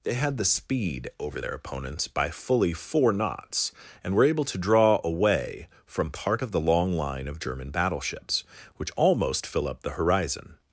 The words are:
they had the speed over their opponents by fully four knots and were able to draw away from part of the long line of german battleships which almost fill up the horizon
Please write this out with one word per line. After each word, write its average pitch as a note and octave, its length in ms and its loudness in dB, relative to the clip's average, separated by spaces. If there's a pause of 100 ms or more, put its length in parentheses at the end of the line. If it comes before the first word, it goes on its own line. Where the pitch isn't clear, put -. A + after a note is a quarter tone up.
they A#2+ 120 0
had C#3 220 0
the G#2+ 80 0
speed F2+ 720 0
over C#2+ 220 -4
their B1+ 160 -6
opponents C2+ 520 -6
by - 240 -2
fully G2+ 420 2
four B2 400 2
knots - 600 -4 (320)
and F#2+ 100 -2
were A#2 100 6
able D3+ 200 2
to G#2+ 140 -4
draw A2 440 6
away E2 640 0 (200)
from D#2+ 240 -2
part A2 300 -2
of A2+ 120 -6
the E2+ 80 2
long E2+ 320 2
line C#2 340 -4
of C#2 140 -8
german C2 300 -8
battleships E2+ 760 -4 (320)
which - 160 -8
almost B2 540 2
fill D2+ 200 -2
up C2 160 -8
the D#2 80 -6
horizon F2 680 -2 (140)